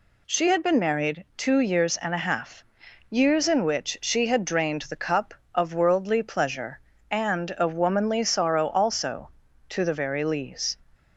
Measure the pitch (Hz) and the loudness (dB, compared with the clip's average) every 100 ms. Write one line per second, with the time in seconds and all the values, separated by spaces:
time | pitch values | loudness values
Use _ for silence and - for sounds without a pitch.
0 | _ _ - - 339 370 349 294 170 151 | _ _ -6 0 2 2 4 2 4 2
1 | 151 160 - - - 269 233 175 170 - | 0 -4 -12 -6 2 2 4 2 2 0
2 | 170 170 170 120 - - _ _ - - | -4 -4 -2 -4 -6 -20 _ _ -20 -20
3 | _ 226 269 311 311 302 160 143 - - | _ 2 4 4 2 2 2 -2 -4 -8
4 | - 226 233 247 170 165 156 151 - - | -4 0 2 0 0 -2 -2 -4 -8 -10
5 | - 180 214 - _ - 165 165 170 185 | -2 -2 -2 -20 _ -2 -2 2 4 2
6 | 190 220 220 185 143 131 120 135 _ _ | 0 -2 -2 -2 -2 -2 -10 -12 _ _
7 | _ 214 220 175 175 - 170 165 175 196 | _ -4 -2 -2 -4 -2 -2 2 2 2
8 | 214 220 220 - 165 160 156 185 220 - | 0 -2 0 0 2 2 2 2 0 0
9 | 147 107 - - _ _ - - 170 151 | -6 -8 -14 -20 _ _ -10 -2 -2 -2
10 | 139 143 156 151 127 - - - _ _ | -2 -2 -2 -2 -6 -6 -8 -8 _ _
11 | _ | _